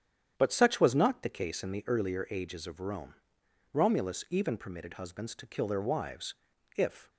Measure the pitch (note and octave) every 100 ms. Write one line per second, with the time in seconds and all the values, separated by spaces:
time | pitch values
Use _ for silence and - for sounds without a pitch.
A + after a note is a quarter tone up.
0 | _ _ _ _ C3+ - A#3+ - D3+ C3+
1 | G#3+ B3+ - - F2+ - F#2+ G2 A2 A#2+
2 | F#2+ F#2 - G2 F2+ E2+ F2 D#2+ F#2+ G2
3 | C#2+ - _ _ _ _ _ C#3 G3+ F#3+
4 | F#2 F2+ - F#3 G3 A2 G2+ E2+ F2 -
5 | F#2 F#2+ A#2 - A#2+ - G#2+ G2+ G#2 D3+
6 | - - - - _ _ _ - F#3 -
7 | -